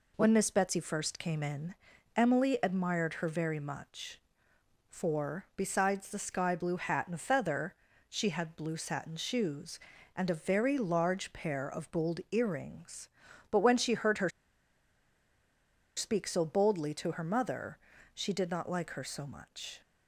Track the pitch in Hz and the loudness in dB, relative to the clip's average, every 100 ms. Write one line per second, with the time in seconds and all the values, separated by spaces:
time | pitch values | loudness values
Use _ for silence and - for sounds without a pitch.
0 | _ - 220 220 208 202 185 175 - 156 | _ 4 6 6 6 2 2 -2 -2 -4
1 | 160 - 170 156 147 143 165 - - - | -4 -4 -4 -2 -2 -4 -8 -12 -20 -20
2 | _ - 240 254 269 269 190 190 180 175 | _ 4 6 6 4 2 2 2 2 2
3 | 165 - 170 160 165 156 143 139 - - | 0 0 -2 0 0 -2 -6 -8 -12 -14
4 | - - _ _ _ _ _ _ _ - | -14 -14 _ _ _ _ _ _ _ -4
5 | 180 151 143 165 - - 190 - 190 196 | -2 0 -2 -6 -10 -6 -2 2 2 0
6 | - 202 - - 180 180 175 180 - 143 | -6 -10 -6 0 0 0 -2 -2 0 -2
7 | - 170 - 269 180 143 165 _ _ _ | -2 -8 0 2 2 -2 -4 _ _ _
8 | _ - 214 156 165 - 156 160 - 143 | _ -2 -2 -2 -6 -6 -6 -6 -4 -6
9 | - 160 - 247 185 143 165 - - - | -6 -8 -2 0 0 -2 -10 -16 -18 -20
10 | - - 185 160 - 196 254 285 190 170 | -12 -4 -2 0 2 2 2 0 2 2
11 | 170 190 - - 165 139 139 160 156 175 | 2 0 -6 -8 -4 -4 -4 -8 -4 -2
12 | 160 170 - 214 233 147 131 - 170 - | 0 -2 -2 0 0 -2 -8 -14 -16 -16
13 | - _ - - - 214 226 247 - 220 | -18 _ -20 -20 0 6 6 6 2 2
14 | 214 208 180 - _ _ _ _ _ _ | 2 2 0 -2 _ _ _ _ _ _
15 | _ _ _ _ _ _ _ _ _ - | _ _ _ _ _ _ _ _ _ -10
16 | - 208 - 190 160 196 208 190 151 151 | -2 -2 0 0 2 4 4 4 -2 -4
17 | 175 160 165 226 220 127 101 - _ - | -4 -4 -2 0 0 -4 -8 -12 _ -20
18 | - - - 196 175 175 - 175 165 - | -20 -6 -4 0 0 -2 -2 -4 -4 -8
19 | 127 - 143 - - - - - _ _ | -8 -8 -10 -12 -16 -14 -14 -14 _ _